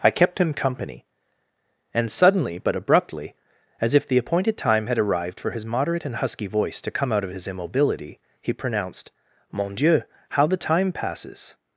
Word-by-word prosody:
I - - +9
kept 180 +2 +3
him 170 -4 +2
company; 125 - -4 0.9
and 115 -1 0
suddenly, 180 - +5
but 90 - -1
abruptly, - - +1 0.5
as 115 +4 +1
if 145 - +5
the 130 -2 +3
appointed 180 - 0
time 110 -3 +2
had 125 0 -1
arrived 90 -3 -1
for - - -3
his 115 -2 -6
moderate 140 +9 -1
and 135 -5 -5
husky 110 -2 -2
voice 105 +2 -2
to - - -4
come 140 -5 -1
out 105 -2 +1
of 95 - -6
his 95 0 -5
immobility, 95 - -2 0.2
he - - -2
pronounced, - - -4 0.4
"Mon 100 0 -4
Dieu! 155 +7 +4 0.3
how 145 +1 +4
the 185 - +1
time 180 +2 +1
passes!" - - -5
125 Hz, 180 wpm, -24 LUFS, 105-160 Hz, 0.9 s, I